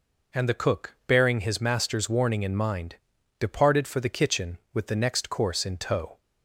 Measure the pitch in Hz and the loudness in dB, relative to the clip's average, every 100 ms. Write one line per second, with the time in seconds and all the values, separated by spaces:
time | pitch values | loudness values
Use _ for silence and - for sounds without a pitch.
0 | _ _ _ 131 123 117 143 113 - _ | _ _ _ -2 0 2 2 0 -6 _
1 | - 127 127 120 98 101 117 120 - 117 | 2 4 6 2 -2 -2 0 0 0 -2
2 | 104 117 123 107 98 98 110 95 85 - | 0 0 0 0 0 0 0 -2 -8 -14
3 | _ _ _ _ 113 - 143 147 135 135 | _ _ _ _ -6 4 4 4 0 -4
4 | 120 - 151 - 87 87 _ 113 - 107 | -4 0 0 0 -6 -10 _ -6 -2 -2
5 | 123 - - - 101 - 98 90 - 87 | 0 -2 -6 -2 -2 -2 -4 -6 -2 -4
6 | 80 - _ _ | -4 -16 _ _